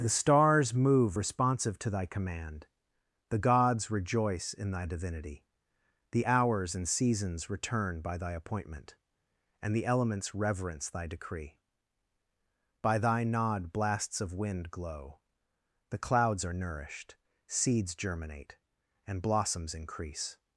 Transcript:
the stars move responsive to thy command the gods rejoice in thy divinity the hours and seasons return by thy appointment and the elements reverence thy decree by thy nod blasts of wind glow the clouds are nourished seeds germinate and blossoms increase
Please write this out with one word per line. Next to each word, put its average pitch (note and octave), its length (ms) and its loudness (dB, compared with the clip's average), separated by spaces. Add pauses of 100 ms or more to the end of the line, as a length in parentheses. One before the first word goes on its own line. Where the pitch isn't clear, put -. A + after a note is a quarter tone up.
the A#2 80 0
stars D3 640 6
move B2 460 6
responsive B2 600 0
to A2+ 100 -2
thy G2 160 0
command E2 640 -6 (600)
the A2+ 100 0
gods B2 540 4
rejoice G#2 640 0
in G2+ 160 -4
thy F2+ 160 -4
divinity E2 580 -6 (680)
the A#2+ 160 2
hours A#2 480 2
and F2+ 120 -2
seasons G2+ 640 0
return F#2+ 520 -2
by F2 140 -6
thy F2 180 -4
appointment D#2+ 600 -8 (680)
and G#2+ 160 -2
the A2+ 100 0
elements A#2 500 0
reverence F#2+ 520 -2
thy E2+ 200 -6
decree D#2+ 500 -10 (1200)
by A2 200 2
thy A#2 240 2
nod A2+ 480 0
blasts G#2 500 -2
of F2+ 140 -4
wind F#2 340 -4
glow D2+ 480 -10 (720)
the G2+ 80 -6
clouds A#2 480 2
are F2 80 -4
nourished E2+ 640 -8 (320)
seeds A2 480 0
germinate D#2+ 640 -8 (500)
and G2 120 -4
blossoms G2+ 540 0
increase - 640 -10 (180)